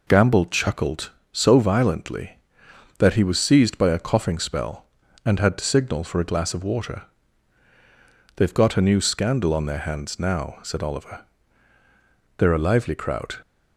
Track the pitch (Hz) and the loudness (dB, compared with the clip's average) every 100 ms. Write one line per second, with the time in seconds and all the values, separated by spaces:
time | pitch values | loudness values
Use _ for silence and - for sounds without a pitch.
0 | _ 98 120 110 85 - - - 80 78 | _ 4 6 2 0 -2 -4 -4 -6 -6
1 | - _ _ - - 131 104 107 120 80 | -14 _ _ -2 4 6 4 2 0 -2
2 | - 58 - _ _ _ - - _ _ | -8 -10 -12 _ _ _ -20 -20 _ _
3 | 98 107 92 87 - 143 110 - 95 85 | 2 4 0 0 4 4 4 2 0 0
4 | - 113 - 82 - 76 55 - _ _ | 0 -2 0 -6 -4 -6 -8 -10 _ _
5 | _ _ 113 101 101 - - 135 131 76 | _ _ -2 2 0 0 0 0 0 -6
6 | 85 90 82 85 85 90 95 117 - - | -4 -4 -2 -4 -4 -6 -6 -6 -6 -14
7 | - _ _ _ _ _ _ _ _ _ | -16 _ _ _ _ _ _ _ _ _
8 | _ _ _ - 92 - 110 - 95 101 | _ _ _ -2 0 2 2 4 2 2
9 | - - 104 135 87 78 73 73 80 76 | 0 -2 -2 0 0 -2 -2 -6 -6 -8
10 | 71 - 90 87 65 - - 80 76 69 | -10 -6 -4 -4 -6 -12 -10 -8 -6 -8
11 | - - _ _ _ _ _ _ _ _ | -12 -20 _ _ _ _ _ _ _ _
12 | _ _ _ - 90 80 82 117 117 78 | _ _ _ 0 2 2 2 0 -2 -8
13 | - 64 - - _ _ _ | -6 -8 -8 -14 _ _ _